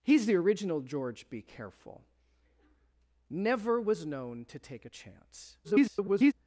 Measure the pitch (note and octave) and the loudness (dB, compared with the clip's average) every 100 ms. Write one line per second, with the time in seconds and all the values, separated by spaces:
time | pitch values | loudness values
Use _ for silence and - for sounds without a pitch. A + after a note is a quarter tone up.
0 | - D4 A3 F#3+ F3 G3+ G3 D#3 C3 C#3+ | 4 2 4 2 2 0 -2 -4 -4 -6
1 | B2+ A2 - A#2 - - G#2 _ - - | -6 -8 -14 -16 -14 -16 -16 _ -20 -20
2 | _ _ _ _ _ _ _ _ _ _ | _ _ _ _ _ _ _ _ _ _
3 | _ _ _ D#3+ G#3 B3 A3 A#3 G#3+ G#3 | _ _ _ -4 -2 -2 0 0 0 -2
4 | D#3 C#3 B2 A#2+ A#2+ C#3 - A#2+ A#2 - | -4 -6 -8 -12 -14 -18 -16 -18 -18 -20
5 | G#2+ D#2 _ - - - D#3+ G#3+ B3 - | -20 -20 _ -20 -20 -20 2 4 4 0
6 | F#3+ G3 C#4 - | 0 4 4 4